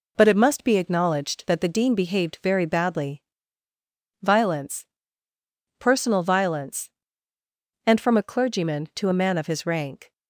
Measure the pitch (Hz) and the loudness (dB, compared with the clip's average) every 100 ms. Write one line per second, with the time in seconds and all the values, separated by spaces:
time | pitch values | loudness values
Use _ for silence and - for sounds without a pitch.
0 | _ - 214 196 254 - - 202 175 175 | _ 4 4 6 2 2 0 0 2 0
1 | 175 151 143 - - 170 180 214 254 208 | 0 -2 -4 -10 -2 -2 0 0 0 0
2 | 175 196 170 - 185 190 165 170 180 170 | 0 -2 -4 -4 -2 0 0 -2 -2 -4
3 | 143 143 _ _ _ _ _ _ _ _ | -6 -8 _ _ _ _ _ _ _ _
4 | _ _ 196 214 214 151 139 - - _ | _ _ 2 2 2 -2 -6 -12 -14 _
5 | _ _ _ _ _ _ _ _ 240 262 | _ _ _ _ _ _ _ _ 0 2
6 | 240 196 175 190 190 156 139 - - _ | 2 0 2 0 0 -4 -6 -12 -12 _
7 | _ _ _ _ _ _ _ _ - 226 | _ _ _ _ _ _ _ _ 2 2
8 | 247 226 - - 254 202 165 147 156 - | 4 0 0 -2 -2 -2 -2 -4 -6 -4
9 | 196 180 185 175 151 156 170 165 139 - | -2 0 0 -2 -2 -4 -4 -4 -6 -12
10 | - _ | -20 _